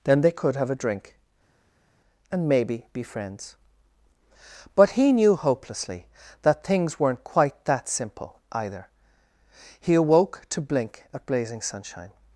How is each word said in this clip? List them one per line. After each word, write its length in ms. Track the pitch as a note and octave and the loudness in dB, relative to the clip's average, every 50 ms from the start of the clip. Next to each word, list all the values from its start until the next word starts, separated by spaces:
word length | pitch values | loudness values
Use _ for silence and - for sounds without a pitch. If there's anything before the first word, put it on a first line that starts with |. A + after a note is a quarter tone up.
| _ | _
Then 180 | - C#3 C#3+ | 2 2 4
they 100 | D3 E3+ | 4 2
could 240 | E3+ - - D3 B2+ | 0 0 -2 -2 -2
have 160 | C#3 C3+ B2 | -2 -4 -4
a 40 | C3+ | -4
drink, 400 | C3 - A#2 G#2 G2 - - _ _ _ _ _ _ _ _ _ _ _ _ _ _ _ _ _ _ _ _ _ _ _ _ | -4 -4 -4 -4 -4 -10 -18 _ _ _ _ _ _ _ _ _ _ _ _ _ _ _ _ _ _ _ _ _ _ _ _
and 180 | F#3+ F3+ E3 | -6 -4 0
maybe 380 | D3+ C#3 B2+ A#2 G2+ A2+ A#2+ - _ _ | 2 2 2 2 -2 -6 -10 -10 _ _
be 80 | B2 | -12
friends. 540 | A#2 - - A#2 G2+ F#2+ G2 G#2+ - - - _ _ _ _ _ _ _ _ _ _ _ _ _ _ _ _ _ - - - - - - _ | -12 -8 -8 -8 -8 -8 -10 -14 -18 -20 -20 _ _ _ _ _ _ _ _ _ _ _ _ _ _ _ _ _ -20 -20 -20 -20 -20 -4 _
But 160 | - G3+ - | 4 4 4
he 200 | - A#3+ C4+ C#4+ | 6 2 4 4
knew 240 | C4 A#3 G#3+ G#3 G3 | 4 6 4 4 4
hopelessly 720 | D#3 - D3 B2+ - - - G#2+ - - - F#2 F2 - _ _ - - - - _ - | 4 2 0 0 0 -4 -14 -12 -12 -10 -10 -10 -12 -14 _ _ -20 -20 -20 -20 _ 0
that 200 | D3+ D3+ - - | 0 0 2 -2
things 360 | - G3 F#3 F3 D#3+ - - | -2 0 0 0 -2 -2 -2
weren't 240 | D3+ C3+ B2+ - _ | -2 -2 -2 -4 _
quite 420 | - - F3 D3+ C#3 - _ _ | -2 2 2 2 2 -2 _ _
that 220 | - C#3 A#2+ - | -2 -2 -2 -2
simple, 520 | - - - B2 G#2+ _ - - - - _ _ _ | -8 -8 -8 -8 -10 _ -14 -16 -16 -16 _ _ _
either. 360 | - A#2+ A2 G2+ G2 F2+ F#2 _ _ _ _ _ _ _ _ _ _ _ _ _ _ - - - - _ | -8 -8 -8 -8 -10 -12 -16 _ _ _ _ _ _ _ _ _ _ _ _ _ _ -20 -20 -20 -20 _
He 160 | - - E3+ | -2 2 2
awoke 500 | E3 D#3+ D3+ D#3+ E3+ G3 - - - - _ | 2 4 6 6 4 4 2 -4 -20 -14 _
to 120 | - - | -10 -10
blink 420 | C#3+ - D3 C3 A2+ A2 - - _ _ | -6 -4 -4 -4 -4 -6 -12 -20 _ _
at 140 | - C3 _ | -18 -16 _
blazing 360 | - C3+ B2 A#2 A2 A#2 A2 | -4 -4 -4 -4 -6 -10 -10
sunshine. 500 | - - - G2+ G2 - - E2+ F2 G2 _ _ _ _ _ | -10 -10 -12 -12 -16 -16 -18 -18 -18 -20 _ _ _ _ _